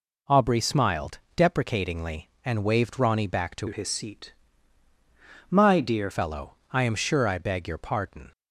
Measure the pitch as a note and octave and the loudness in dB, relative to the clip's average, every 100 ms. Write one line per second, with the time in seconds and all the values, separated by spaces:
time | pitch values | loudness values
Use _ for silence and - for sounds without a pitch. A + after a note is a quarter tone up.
0 | _ _ - C#3 B2+ A#2 - D3 A2+ D#2+ | _ _ 4 4 4 0 0 2 2 0
1 | C#2+ - _ - F3 - B2 G#2+ F2+ E2 | -6 -12 _ 2 2 2 -2 -2 -2 -4
2 | E2 D#2+ - _ C3+ A2 G2+ A2+ A#2 - | -6 -8 -14 _ -4 -2 2 2 0 0
3 | A#2+ A2 G2+ G2 F2 - G#2+ G#2 F#2+ - | 0 2 0 -4 -4 -8 -8 -8 -6 -8
4 | A2+ G2+ - _ _ _ _ _ _ _ | -10 -14 -20 _ _ _ _ _ _ _
5 | _ _ - - - F#3 G#3 F3+ A#2+ A2 | _ _ -20 -20 0 4 6 4 2 -2
6 | G2+ - E2+ D2+ C#2+ _ _ C3 B2 G#2+ | -2 -4 -4 -6 -12 _ _ -2 -2 -2
7 | - D3+ A2+ F#2 G#2 F#2 F2 D#2+ - A#2 | 0 2 2 0 -4 -4 -6 -10 -6 -6
8 | F#2+ - C2 _ _ | -6 -12 -20 _ _